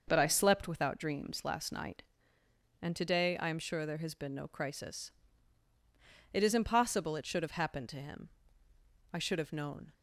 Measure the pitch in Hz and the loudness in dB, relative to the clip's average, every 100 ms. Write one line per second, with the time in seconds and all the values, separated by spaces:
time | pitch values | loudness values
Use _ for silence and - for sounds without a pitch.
0 | - 165 147 - 202 190 - 160 139 - | 4 4 6 6 6 6 2 0 0 0
1 | 156 143 - - 147 - - - - - | -4 -4 -4 -4 -4 -4 -4 -6 -6 -10
2 | - _ _ _ _ _ _ _ 170 170 | -18 _ _ _ _ _ _ _ -6 -4
3 | 175 175 175 175 170 160 - 165 151 151 | 2 4 2 0 -2 -2 -4 -4 -2 -4
4 | 160 - 143 139 139 - 147 - - - | -6 -6 -6 -6 -8 -4 -6 -4 -10 -10
5 | - _ _ _ _ _ _ _ _ _ | -12 _ _ _ _ _ _ _ _ _
6 | - - - 196 214 226 220 233 240 208 | -20 -20 -4 2 4 4 4 4 4 2
7 | 156 156 - 185 160 - 156 143 120 139 | 0 -4 -2 -2 -2 -2 -2 -2 -8 -10
8 | 143 - - - _ - - - - _ | -10 -12 -14 -20 _ -20 -20 -20 -20 _
9 | - 170 - 175 151 156 147 139 165 _ | -8 -4 0 0 -2 -4 -4 -8 -14 _